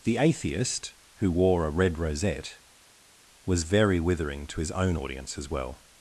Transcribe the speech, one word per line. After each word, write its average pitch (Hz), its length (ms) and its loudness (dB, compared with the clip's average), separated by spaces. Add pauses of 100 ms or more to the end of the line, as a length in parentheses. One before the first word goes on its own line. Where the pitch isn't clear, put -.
The 113 140 2
atheist 117 760 0 (220)
(who 95 140 2
wore 90 320 4
a 78 60 0
red 82 300 2
rosette) 80 580 -4 (880)
was 87 200 0
very 95 360 4
withering 78 480 -2
to - 120 -8
his 76 100 -4
own 92 260 0
audience 67 440 -6
as 67 120 -10
well. 64 300 -6 (200)